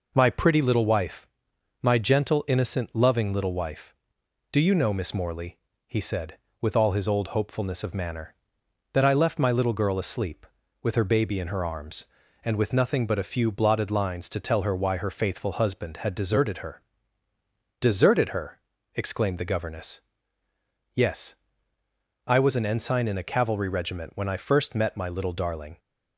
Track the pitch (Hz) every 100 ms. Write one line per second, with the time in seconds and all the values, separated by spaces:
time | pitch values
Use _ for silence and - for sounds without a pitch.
0 | _ 131 127 - 175 156 127 120 110 107
1 | 87 - _ _ _ _ _ _ 123 120
2 | 110 139 143 151 - 127 127 139 113 107
3 | 127 117 104 98 95 90 82 78 - _
4 | _ _ _ _ _ 143 165 190 117 98
5 | 92 101 87 82 87 _ _ _ _ 110
6 | - 95 80 - _ _ 110 113 107 98
7 | 98 104 98 110 101 - 95 90 95 95
8 | 87 80 78 _ _ _ _ _ _ 135
9 | 135 139 160 - 131 123 120 107 101 95
10 | - - 92 76 - _ _ _ 117 113
11 | 101 110 101 98 87 95 87 80 76 -
12 | - _ _ _ 117 107 107 127 127 139
13 | 110 101 90 123 113 101 107 110 101 104
14 | 98 87 - 104 - 110 98 92 95 92
15 | 101 - 104 87 101 90 110 - 82 80
16 | 110 95 98 113 135 92 80 - _ _
17 | _ _ _ _ _ _ _ _ 123 98
18 | 165 202 120 92 76 - _ _ _ -
19 | - - 104 87 90 92 85 80 - -
20 | _ _ _ _ _ _ _ _ _ -
21 | 110 - - - _ _ _ _ _ _
22 | _ _ - 127 135 123 107 113 - 127
23 | 113 98 - 127 113 104 98 92 85 90
24 | 80 - 98 95 - 139 - 107 107 -
25 | 90 87 92 87 87 80 76 85 _ _
26 | _